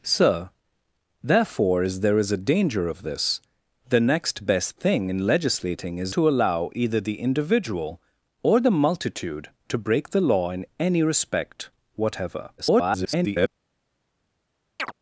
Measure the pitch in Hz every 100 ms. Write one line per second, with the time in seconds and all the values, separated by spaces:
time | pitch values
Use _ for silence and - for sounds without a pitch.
0 | - - 160 85 92 _ _ _ _ _
1 | _ _ 123 202 220 - 98 90 92 92
2 | 104 107 101 101 98 175 185 107 85 80
3 | 76 69 - - _ _ _ _ _ 120
4 | 117 160 - - 98 95 - - 185 160
5 | 95 95 98 160 151 - 92 85 90 87
6 | 92 170 156 131 104 85 87 120 120 110
7 | 101 104 123 135 151 233 113 90 78 85
8 | _ _ _ _ 147 226 240 170 147 180
9 | - - 87 76 - _ _ 123 107 120
10 | - 196 170 98 87 92 - - 175 175
11 | 156 151 - 87 78 - - _ _ -
12 | 110 - 90 - - - - 214 - 92
13 | - 175 180 175 190 _ _ _ _ _
14 | _ _ _ _ _ _ _ - - -